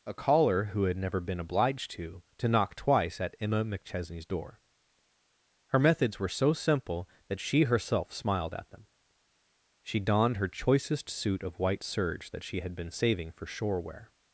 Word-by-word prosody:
A - - -7
caller 95 +3 +4
who 100 -1 0
had 90 -1 0
never 95 0 -2
been 90 0 -5
obliged 125 +10 0
to 85 +1 -10 0.2
to 120 - +1
knock 115 -4 +3
twice - - +2
at - - -3
Emma 110 +1 +1
McChesney's 90 -5 -7
door. - - -7 1.1
Her 135 - +4
methods 130 -8 +4
were 95 -2 -1
so 140 +9 +3
simple 130 - 0 0.2
that 100 -1 -4
she 150 +10 +4
herself 120 -8 +1
smiled - - -2
at - - -11
them. - - -21 0.9
She 110 - -2
donned 110 +3 +3
her 95 -1 0
choicest 140 - +1
suit 100 -2 -2
of 90 -1 -8
white 95 +1 0
serge - - -3
that - - -10
she 90 - -5
had 90 -1 -7
been 85 -1 -8
saving 100 -9 0
for - - -12
shore 100 -5 -2
wear. 80 -1 -13
100 Hz, 175 wpm, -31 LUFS, 90-120 Hz, 1.1 s, caller